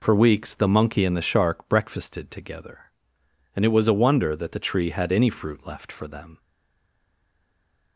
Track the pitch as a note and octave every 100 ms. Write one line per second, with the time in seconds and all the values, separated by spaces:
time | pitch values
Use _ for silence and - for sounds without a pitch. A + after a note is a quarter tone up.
0 | - G#2 A#2 G#2+ - - G2 G#2 A2 -
1 | F#2 F2 - A2 F2 - _ A2 - E2+
2 | - - C#2+ - - D#2+ - - - _
3 | _ _ _ _ _ - A2 A2 A2 G#2
4 | B2 C#3+ E2 D2+ E2 - - F#2+ E2+ F2+
5 | F2+ F#2+ B2 - D#2 C#2+ - D#2 - -
6 | D#2 D2+ D#2+ E2 _ _ _ _ _ _
7 | _ _ _ _ _ _ _ _ _